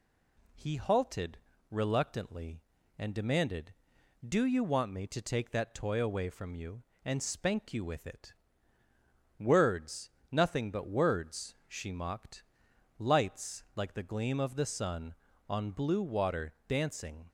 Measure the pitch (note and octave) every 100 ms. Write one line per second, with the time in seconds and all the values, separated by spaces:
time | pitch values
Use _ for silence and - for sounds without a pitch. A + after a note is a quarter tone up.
0 | _ _ _ _ _ - D3+ D3 - A3+
1 | C4 - E2+ - _ _ _ G#2+ G#2+ A2+
2 | D#3 A#2+ - E2+ E2 E2 _ _ _ -
3 | G#2+ G#2 G#2+ D#3+ C#3+ F2 D#2 - _ _
4 | _ _ A#2+ F#3+ B3+ B3+ G#3 C3+ A2 F#2
5 | G2 B2 - A#2+ A#2 A2+ A2+ - G#2 A2
6 | A#2 G2 F2+ - F2+ F2 E2 A2 - _
7 | - C3+ - - F3+ G#3+ - A#2 E2+ E2
8 | E2+ - - _ _ _ _ _ _ _
9 | _ _ _ _ G#2+ E3+ C#3+ F2 D#2 -
10 | - _ _ C3+ E3+ C#3 A2 G2 F#2+ G#2+
11 | E3 G2 D#2+ - - - _ - G2+ F2+
12 | F2 G#2 - - _ _ _ _ _ -
13 | A2 D3+ G2 - - - - - G2+ -
14 | F2+ G#2+ A#2 C#3 C3+ C3 C#3+ - G2 E2+
15 | E2 E2 _ _ - G#2 G#2+ F#2+ C#3+ G3
16 | F3+ G#2+ F#2+ F2 D#2 _ - C3+ D3+ -
17 | D#2+ D#2 E2+